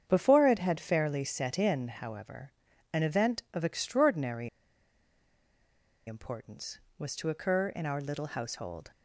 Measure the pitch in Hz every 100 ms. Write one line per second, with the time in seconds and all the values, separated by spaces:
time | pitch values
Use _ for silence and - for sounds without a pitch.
0 | _ 185 - 285 285 226 180 165 - 165
1 | 156 143 135 - 127 - 208 143 120 117
2 | 120 107 101 - 135 _ _ _ _ 160
3 | 160 175 226 233 _ 175 160 - - 247
4 | 294 170 127 117 120 _ _ _ _ _
5 | _ _ _ _ _ _ _ _ _ _
6 | 113 113 - 113 - 104 - - _ _
7 | 147 - 160 151 - 185 196 - 156 143
8 | 143 143 147 131 120 - 95 85 - _